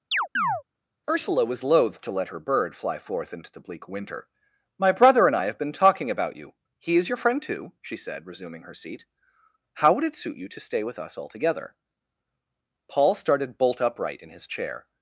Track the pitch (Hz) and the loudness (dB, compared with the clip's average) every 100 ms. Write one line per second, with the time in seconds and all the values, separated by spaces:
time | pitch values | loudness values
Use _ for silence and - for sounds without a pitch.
0 | _ - 932 1077 1077 719 - _ _ _ | _ -4 -2 0 0 -2 -6 _ _ _
1 | - 320 - 147 117 123 131 160 113 - | -2 0 2 2 0 0 4 4 4 -2
2 | - 95 92 87 80 131 87 - 95 78 | -6 -4 -4 -6 -2 0 0 -4 -6 -4
3 | - 92 78 85 82 82 - 82 - 98 | -6 -6 -6 -12 -14 -18 -14 -14 -10 -10
4 | 101 65 - _ _ _ _ _ 190 185 | -8 -12 -14 _ _ _ _ _ 0 8
5 | 254 247 175 110 95 110 147 151 190 190 | 8 8 6 4 -2 -4 -6 6 6 6
6 | 135 90 85 76 69 _ _ _ - 170 | -4 -2 -2 -4 -18 _ _ _ 2 2
7 | 180 247 233 262 - 180 - _ - 110 | 2 0 0 0 -4 -8 -8 _ -12 -10
8 | - 71 87 90 90 82 85 87 82 107 | -8 -10 -12 -14 -12 -14 -16 -14 -12 -12
9 | _ _ _ _ _ _ _ - 151 214 | _ _ _ _ _ _ _ 4 4 6
10 | 320 - 113 92 92 - - 117 107 120 | 0 -4 -8 -8 -12 -10 -4 -4 -4 -8
11 | 80 - 71 110 156 160 - _ _ _ | -12 -10 -12 -2 -2 -2 -10 _ _ _
12 | _ _ _ _ _ _ _ _ _ - | _ _ _ _ _ _ _ _ _ 2
13 | 147 208 - 139 135 117 127 123 120 - | 2 2 0 0 0 0 0 2 -2 -2
14 | 82 73 82 82 - - 82 62 _ _ | -6 -6 -16 -18 -12 -8 -6 -8 _ _